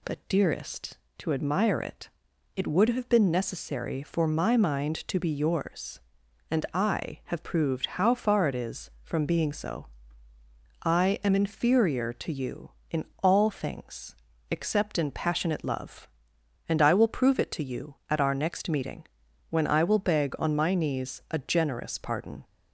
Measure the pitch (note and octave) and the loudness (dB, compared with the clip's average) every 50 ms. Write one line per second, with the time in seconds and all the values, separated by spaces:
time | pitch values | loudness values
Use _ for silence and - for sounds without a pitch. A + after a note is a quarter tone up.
0 | _ - D3 - _ _ - G3 G3+ E3+ - - C#3+ - - - - - - _ | _ -8 -8 -8 _ _ 2 2 4 2 2 -2 -6 -12 -12 -12 -14 -16 -16 _
1 | _ _ _ - - E3+ C#3+ C3 C3+ C#3+ D3 E3+ A3 A3+ E3 A#2 G1+ G1+ - _ | _ _ _ -8 -4 -2 -2 0 0 0 0 2 2 2 2 0 -2 -6 -10 _
2 | - - _ _ _ _ _ _ _ _ _ F#3+ - D#3+ D3 E3+ G#3+ A3+ A3+ B3+ | -20 -20 _ _ _ _ _ _ _ _ _ -4 -4 0 4 4 4 4 2 -2
3 | A#3+ _ A#3+ A#3 G#3+ F3+ D#3+ F3+ F#3+ - - - - - D3+ A#2+ A2 G#2+ B2+ C3+ | 0 _ 4 4 6 4 4 2 0 -2 -8 -10 -8 -6 -6 -4 -4 -4 -6 -6
4 | D3 - - E3+ E3 D#3 D#3 D#3 E3+ G#3+ B3 A#3+ G#3 D#3+ C#3+ C#3 C#3+ D3+ D#3 - | -8 -6 -2 0 0 0 2 2 2 2 4 4 4 2 2 0 -2 -2 -4 -4
5 | - - - F3 - E3 D3+ C#3 D3 D#3+ F3 D3 - - - - - - - - | -6 -4 -2 -2 0 0 0 0 0 0 0 0 -4 -6 -12 -14 -14 -14 -14 -16
6 | _ _ _ _ _ _ _ _ _ _ E3+ D#3+ - - - F3 G3+ G#3+ D3 - | _ _ _ _ _ _ _ _ _ _ -2 -2 -2 -2 -2 -2 0 0 0 -2
7 | - - - - _ - C3 B2+ - - - E3 D#3 C#3 C3 C3 - - - - | -4 -6 -10 -12 _ -6 -6 -6 -6 -2 0 2 2 2 0 -2 -4 -8 -2 0
8 | F#3 A3+ B3 - - G#3+ G#3 G#3 F3+ C#3+ C3 B2+ A#2+ A#2 A#2+ - - - - - | 2 2 2 2 0 0 2 2 2 0 0 -2 -4 -6 -8 -10 -14 -16 -20 -20
9 | - - - D#3+ D3+ C#3+ E3+ E3 D#3+ D3 C#3+ - - - A1+ - - - - - | -8 -2 -2 0 2 2 2 2 2 0 -2 -6 -8 -8 -8 -8 -10 -14 -20 -20
10 | - - - - - - - - - - - - - _ _ _ - E3+ E3 F3 | -20 -20 -20 -20 -20 -20 -20 -20 -20 -20 -20 -20 -20 _ _ _ -2 0 2 2
11 | F3+ F#3+ G3 - - G3+ F#3+ G3 G3+ G3+ - - - A#3+ B3+ C4 A3 E3 C#3 B2 | 2 2 0 0 2 2 2 2 2 0 -2 -2 2 4 4 4 4 4 2 0
12 | A#2 A#2 A#2 _ - - D3 C3+ C3 B2 - - - - _ _ _ _ - D#3+ | -2 -2 -4 _ -6 -6 -4 -2 -4 -4 -6 -8 -14 -18 _ _ _ _ -4 -4
13 | - - _ _ - F#3 F#3+ G3+ G#3+ G#3+ - - - D3 - - - - - - | -4 -6 _ _ 2 4 4 6 4 2 0 -4 -6 -6 -6 -8 -12 -14 -16 -16
14 | - - - _ _ _ _ _ _ _ E3 - - - - G#3 G#3 G#3 - F#3+ | -16 -18 -20 _ _ _ _ _ _ _ -6 -6 -4 -2 0 0 -2 0 -2 -2
15 | D#3 C#3+ - - - F3 E3+ - - E3+ D#3 - - C3 B2 - - - - - | -2 -2 -4 -4 -4 -2 -2 0 -2 -2 -2 -2 -2 -4 -4 -4 -6 -12 -16 -20
16 | - _ _ _ _ _ _ _ _ _ _ _ _ - E3 D3+ D3+ D3 F3 G3+ | -20 _ _ _ _ _ _ _ _ _ _ _ _ -2 2 4 6 6 6 6
17 | A3+ A3 - - B3+ C4+ C4 - D3+ - - - D3 C3 B2 A#2+ C#3 D3 - _ | 4 2 2 2 2 4 4 2 -2 -2 -2 -6 -6 -4 -6 -8 -8 -10 -16 _
18 | _ _ D3+ D3+ C#3+ C#3 C#3 C3+ D3 F3 - - - - D#3 C#3+ C3 - - - | _ _ 0 2 2 2 2 0 -2 -2 -4 -6 -2 -2 0 0 -2 -4 -8 -12
19 | D#3+ - _ _ _ _ _ _ _ _ E3 D#3+ D#3 C#3+ - D#3 E3 F3+ G#3+ G#3 | -16 -20 _ _ _ _ _ _ _ _ 0 0 2 4 2 2 4 4 2 2
20 | G#3 - E3 D3+ C#3+ C3+ - - - D#3 D3+ D3 D#3 F3 F#3+ F3+ E3 D3 C3+ C3 | 2 2 2 2 2 0 -2 -2 -2 0 0 2 2 2 2 2 0 0 0 -2
21 | B2+ C3 - - _ _ - D3+ - - - E3+ D#3+ D3+ B2+ A#2 - - - - | -4 -6 -8 -14 _ _ -6 -6 -4 0 0 2 2 2 -2 -4 -6 -8 -10 -10
22 | - - A#2 G#2+ - - E2 - C3 _ _ _ _ _ | -6 -4 -6 -4 -6 -10 -12 -12 -14 _ _ _ _ _